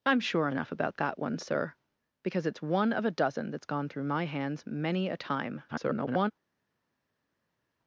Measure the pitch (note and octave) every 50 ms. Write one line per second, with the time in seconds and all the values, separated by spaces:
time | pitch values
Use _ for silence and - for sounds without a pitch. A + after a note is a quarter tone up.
0 | _ C#4 C4+ A#3+ - - - E3+ D3+ C#3+ C3+ C3+ D#3 - - - D#3+ - - -
1 | D3+ C#3+ - - - - - - - - - - - D#3+ - _ _ _ _ _
2 | _ _ _ _ - F#3 - F#3 D#3+ D#3 - - E3 D3+ E3+ F#3+ G#3 A3+ - -
3 | G#3+ A3+ E3 - D3+ C3+ - - - - - E3 - - D3 C#3+ C#3+ C#3+ - C#3+
4 | C#3 C#3+ C#3+ D#3 F3 D#3 C#3 C#3 C#3 C#3 D3 D3 - - - D3 D3+ D#3+ F3 F#3
5 | F#3 F3+ D#3 - - - C#3+ C3+ - - - D3+ - _ - - - - - -
6 | - - B2+ F#3 G3 G#3+ _ _ _ _ _ _ _ _ _ _ _ _ _ _
7 | _ _ _ _ _ _ _ _ _ _ _ _ _ _ _ _ _